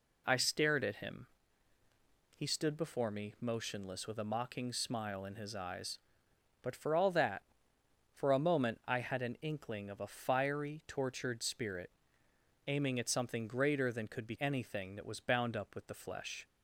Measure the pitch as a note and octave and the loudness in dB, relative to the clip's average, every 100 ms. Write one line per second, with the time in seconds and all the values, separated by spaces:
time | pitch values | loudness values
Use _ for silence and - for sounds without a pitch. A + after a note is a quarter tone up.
0 | _ _ - B2+ - - D3+ D3 G#2 G#2 | _ _ 2 4 2 4 2 4 0 -2
1 | - - B2+ _ _ _ _ _ _ _ | -8 -8 -14 _ _ _ _ _ _ _
2 | _ _ _ - D3 - D#3 D3+ D#3+ - | _ _ _ -8 -4 2 0 0 -2 0
3 | A#2 G#2 G#2 - A#2+ A#2 - G#2+ F#2+ F#2 | 0 0 -6 -4 -2 0 -2 -6 -6 -6
4 | - A2+ G#2+ A2 B2 - B2 A#2 - A#2 | -6 -4 0 0 -2 -4 -4 -4 -2 -2
5 | G#2+ G2 G2 G2 G2+ G2+ F2+ F#2 G2+ - | -2 -4 -6 -6 -6 -6 -6 -6 -6 -10
6 | _ _ _ _ _ _ - - C#3+ D#3+ | _ _ _ _ _ _ -8 -4 2 4
7 | G3 E3+ B2 F#2+ _ _ _ _ _ _ | 6 6 4 2 _ _ _ _ _ _
8 | _ - C#3+ C3+ E3 E3 A#2+ G#2+ - B2 | _ 0 4 6 6 4 4 0 0 0
9 | B2 B2+ B2 A#2+ D#3 D3+ - G#2+ G2+ G2+ | 0 -2 -2 -4 -4 -4 -4 -6 -6 -6
10 | G2+ - - C3 C#3 D3 D3 D3+ - - | -8 -4 4 4 4 0 -4 -8 -6 0
11 | C3 - C3 A#2 - - A2+ F2+ E2 _ | 0 0 -2 -2 -4 -2 -2 -2 -6 _
12 | _ _ _ _ _ _ - C#3+ C#3 B2+ | _ _ _ _ _ _ -2 0 2 0
13 | A#2 C3 A#2+ A#2 A2 B2 C#3+ C#3+ B2+ A#2 | 2 0 0 -2 -2 2 4 4 2 0
14 | A2 - A2 A2+ C#3+ C3+ A#2 G#2 F#2+ G2+ | -4 -6 -6 -2 0 0 -2 -4 -6 -8
15 | - G#2+ - B2 A#2+ A2 G2 G#2+ - - | -8 -6 2 2 2 -2 -4 -10 -10 -10
16 | - F#2 - - - _ | -8 -8 -8 -10 -12 _